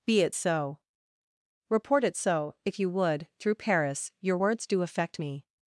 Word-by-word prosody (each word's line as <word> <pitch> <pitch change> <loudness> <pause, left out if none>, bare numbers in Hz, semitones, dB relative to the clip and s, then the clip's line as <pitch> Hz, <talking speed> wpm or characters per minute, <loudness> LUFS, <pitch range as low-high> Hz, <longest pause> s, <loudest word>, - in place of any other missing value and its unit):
Be 220 -4 +5
it - - +2
so. 150 -5 -1 0.9
Report 230 +4 +3
it - - +1
so, 155 -6 0
if 200 +1 -3
you 190 -2 +1
would, 170 -4 0
through 210 0 +1
Paris; 160 -11 +1
your 185 -2 +1
words 210 +5 +1
do 195 -3 +1
affect 170 0 -3
me. 140 -4 -7
180 Hz, 170 wpm, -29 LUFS, 155-205 Hz, 0.9 s, Be